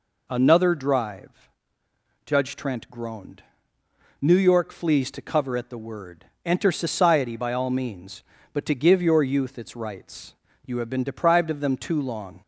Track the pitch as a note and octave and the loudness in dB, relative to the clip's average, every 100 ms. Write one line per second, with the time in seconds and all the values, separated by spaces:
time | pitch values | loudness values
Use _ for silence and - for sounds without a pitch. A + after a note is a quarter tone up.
0 | _ _ _ B2 C3 E3+ F3+ D#3+ C3+ C3+ | _ _ _ 2 6 6 4 0 0 0
1 | G#2+ G2 - _ _ _ _ _ _ _ | -2 -10 -18 _ _ _ _ _ _ _
2 | _ _ - C#3+ C3+ - C#3+ B2 - A#2 | _ _ -2 0 0 -6 -6 -6 -8 -10
3 | A#2 A2 F#2 G2 _ _ _ _ _ _ | -10 -10 -14 -20 _ _ _ _ _ _
4 | _ _ D3 F#3 F#3 F3+ F3 - E3+ D3 | _ _ 4 6 6 4 2 -4 0 2
5 | B2 - - D#3 C3+ B2 A#2+ A#2 A2 G#2+ | 0 -8 -2 -2 0 -6 -6 -12 -10 -12
6 | F#2 E2+ - _ - F3 G3 - E3 - | -12 -18 -20 _ -2 2 2 0 -6 2
7 | F3 D#3 B2 A2+ A#2+ B2 B2+ C3 B2+ F#2 | 4 4 0 -4 -4 -4 -2 -2 -4 -10
8 | F#2 - _ _ _ C#3+ - C3+ D3+ F#3 | -16 -20 _ _ _ -6 -4 2 4 4
9 | F3 D#3+ C3 C#3 C3 - A2 A#2+ A2 G2 | 4 2 2 -2 -4 -10 -14 -8 -8 -8
10 | - - - _ _ _ - A#2+ A#2 B2+ | -16 -18 -20 _ _ _ -8 -6 -2 -2
11 | B2+ - E3+ F3 D#3+ D3 C#3 C3 - D#3+ | -4 0 4 4 2 -2 -2 -2 -2 -2
12 | C3 A2+ F#2+ F2+ | -2 -6 -10 -14